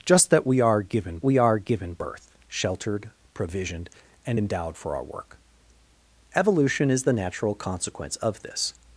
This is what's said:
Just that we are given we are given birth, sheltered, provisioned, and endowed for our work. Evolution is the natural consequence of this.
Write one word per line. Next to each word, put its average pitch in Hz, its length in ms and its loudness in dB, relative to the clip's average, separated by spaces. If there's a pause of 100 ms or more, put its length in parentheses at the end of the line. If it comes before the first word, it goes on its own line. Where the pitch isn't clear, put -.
Just 180 240 6
that 156 180 4
we 123 120 4
are 113 220 4
given 90 440 -4
we 135 120 4
are 117 220 6
given 92 360 -4
birth, - 380 -10 (160)
sheltered, 104 640 -4 (240)
provisioned, 87 560 -8 (360)
and 117 140 -2
endowed 92 400 -4
for 73 200 -8
our 64 60 -6
work. - 360 -14 (960)
Evolution 156 540 2
is 131 140 2
the 131 100 2
natural 104 420 -2
consequence - 640 -8
of - 240 -4
this. - 320 -8 (240)